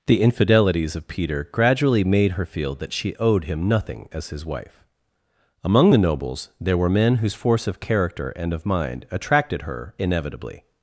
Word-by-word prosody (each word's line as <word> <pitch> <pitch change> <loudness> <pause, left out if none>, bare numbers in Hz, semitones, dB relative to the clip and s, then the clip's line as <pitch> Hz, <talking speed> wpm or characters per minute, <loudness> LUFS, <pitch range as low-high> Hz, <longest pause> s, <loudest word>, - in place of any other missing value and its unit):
The 115 - +5
infidelities 105 -8 +4
of 80 0 -9
Peter 80 -4 -5
gradually 125 -1 +3
made 100 +1 +3
her 95 0 -4
feel 75 -5 -5
that - - -10
she - - -4
owed 110 -5 +2
him 80 +2 -4
nothing 110 -2 -2
as - - -8
his 75 +1 -10
wife. 75 -5 -10 0.8
Among - - +6
the - - +8
nobles 65 +1 -1
there 90 0 0
were 90 0 +1
men 110 +6 +3
whose 110 -4 -1
force 115 +1 0
of 100 -2 -5
character 100 -6 -2
and 85 -1 -6
of 80 +1 -7
mind 80 -11 -3
attracted 145 -1 0
her - - -10
inevitably. 85 -6 -5
95 Hz, 175 wpm, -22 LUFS, 80-110 Hz, 0.8 s, the